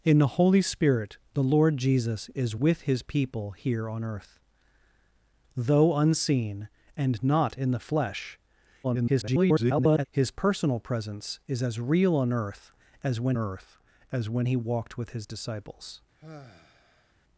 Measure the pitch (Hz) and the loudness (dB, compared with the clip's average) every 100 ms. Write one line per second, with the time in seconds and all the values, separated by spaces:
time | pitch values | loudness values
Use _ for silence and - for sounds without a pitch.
0 | 165 151 143 - 185 196 180 - 151 123 | 6 4 4 4 4 4 2 0 2 2
1 | 107 - _ 143 131 151 156 139 131 131 | -2 -14 _ -2 2 4 4 2 2 2
2 | 117 110 - - 120 107 151 165 - 127 | 0 -6 -8 -4 -4 0 0 0 -2 -2
3 | - 147 131 113 104 95 139 113 110 110 | -2 -2 -2 -4 -8 -6 -4 -2 -4 -6
4 | 113 104 - _ _ _ _ _ _ _ | -6 -8 -12 _ _ _ _ _ _ _
5 | _ _ _ _ _ - 120 147 160 147 | _ _ _ _ _ -4 2 4 4 4
6 | 156 156 - 135 110 101 104 _ _ - | 2 2 0 0 0 -8 -12 _ _ -4
7 | 135 120 127 156 135 - 131 123 - 156 | -2 0 0 2 0 -2 -2 -2 -2 -2
8 | 113 95 - - _ _ _ _ 131 123 | -2 -6 -14 -18 _ _ _ _ -4 0
9 | 117 135 117 139 185 156 117 139 151 151 | 2 0 0 2 4 4 2 2 2 2
10 | 139 - 127 - 196 190 151 120 - 120 | 0 -2 -2 0 -2 0 -2 -4 -4 -6
11 | 107 104 - - - 127 123 110 120 170 | -6 -10 -12 -14 -8 -4 -4 -4 0 2
12 | 190 156 123 120 104 - - _ _ _ | 2 2 0 -2 -4 -8 -20 _ _ _
13 | 139 117 127 120 107 95 - _ _ _ | -4 -2 -2 -2 -4 -8 -14 _ _ _
14 | _ 127 107 120 123 127 113 117 110 - | _ -6 -4 -2 -2 -2 -2 -6 -6 -10
15 | 117 120 104 110 - 110 - - - - | -8 -10 -10 -12 -10 -10 -12 -18 -18 -20
16 | _ _ 156 151 127 92 _ _ _ _ | _ _ -20 -20 -20 -20 _ _ _ _
17 | _ _ _ | _ _ _